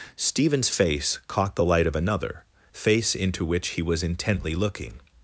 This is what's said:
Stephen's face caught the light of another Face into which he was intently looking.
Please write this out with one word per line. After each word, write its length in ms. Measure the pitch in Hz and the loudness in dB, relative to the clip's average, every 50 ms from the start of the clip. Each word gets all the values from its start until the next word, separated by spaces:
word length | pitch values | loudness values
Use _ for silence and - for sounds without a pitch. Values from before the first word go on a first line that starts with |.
| - - - | -20 -20 -10
Stephen's 540 | - - - - - 143 160 143 135 120 - | -4 -4 -2 2 2 4 4 4 2 2 0
face 500 | - - 98 85 76 71 - - - - _ | 2 2 2 2 2 0 -2 -4 -4 -6 _
caught 280 | - - 104 98 98 - | -4 0 0 0 0 2
the 100 | - 87 | 0 2
light 220 | 87 87 85 85 | 4 4 4 4
of 80 | 80 76 | 2 0
another 480 | 78 85 101 107 95 - 58 - - - _ _ _ _ _ | 0 0 0 0 -2 -4 -6 -8 -12 -16 _ _ _ _ _
Face 440 | - - - 113 107 117 110 - - | -18 -2 2 2 4 4 2 0 -2
into 280 | - 95 95 90 - 87 | 0 -2 -2 -2 -2 -2
which 260 | 80 85 90 - - | 0 0 -2 -2 -4
he 120 | - - | -4 -2
was 200 | 82 82 82 80 85 | 0 0 0 0 0
intently 520 | 80 85 - - 110 104 85 73 78 80 | -2 -4 -2 0 0 0 0 -2 -4 -2
looking. 440 | 87 104 104 - - - 57 - - _ _ _ - | 0 -2 -2 -4 -6 -10 -10 -12 -18 _ _ _ -20